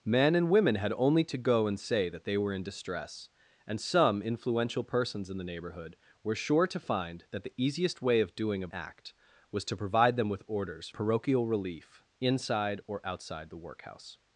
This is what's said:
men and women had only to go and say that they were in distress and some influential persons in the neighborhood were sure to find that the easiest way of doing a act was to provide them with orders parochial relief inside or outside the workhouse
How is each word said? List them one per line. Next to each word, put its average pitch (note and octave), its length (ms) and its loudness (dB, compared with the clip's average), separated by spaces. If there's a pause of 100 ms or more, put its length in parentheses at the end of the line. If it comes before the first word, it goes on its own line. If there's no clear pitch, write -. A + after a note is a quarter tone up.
men C3 300 4
and F3 160 2
women F3+ 260 6
had G#2 220 -2
only D3+ 280 4
to - 120 -6
go A#2 300 4
and G2+ 120 0
say G2+ 300 0
that E2 140 -10
they G2+ 140 -2
were G2+ 160 0
in F#2+ 100 -4
distress - 680 -10 (380)
and A2 120 -4
some A#2+ 420 4
influential A#2 640 -2
persons G#2+ 460 -2
in F#2+ 80 -8
the F#2 60 -6
neighborhood E2+ 520 -10 (280)
were A2 100 -2
sure D3+ 340 2
to - 120 -8
find F2 500 -4
that G2+ 140 -6
the - 120 -10
easiest D3 460 -2
way B2 180 4
of G2+ 160 0
doing G#2 280 -2
a F2+ 100 -6
act - 400 -12 (360)
was G#2 140 -4
to - 140 -4
provide A2 400 4
them A2+ 100 0
with G2+ 200 -4
orders F#2+ 420 -6
parochial A2+ 560 0
relief F#2 580 -4 (160)
inside G#2+ 680 0
or G2+ 200 -6
outside E2+ 440 -8
the E2+ 80 -14
workhouse - 600 -16 (180)